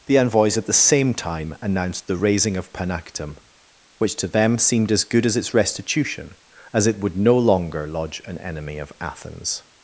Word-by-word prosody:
The 140 - +5
envoys 110 -4 +3
at 110 - -3
the - - -4
same 135 -4 +6
time 80 -6 -7
announced 90 -3 -4
the 95 - -3
razing 100 +1 +1
of 90 0 -8
Panactum, 85 -5 -8 0.6
which - - -1
to - - -3
them 110 +2 +2
seemed 110 -1 +3
as 105 - +4
good 120 0 +1
as 115 - +1
its - - -3
restitution, - - -1 0.4
as 110 -1 +2
it 110 -3 0
would 100 -3 -4
no 120 +5 +4
longer 85 -10 0
lodge 80 -1 -7
an - - -11
enemy 75 -4 -10
of 75 - -12
Athens. - - -7
100 Hz, 185 wpm, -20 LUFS, 85-110 Hz, 0.6 s, same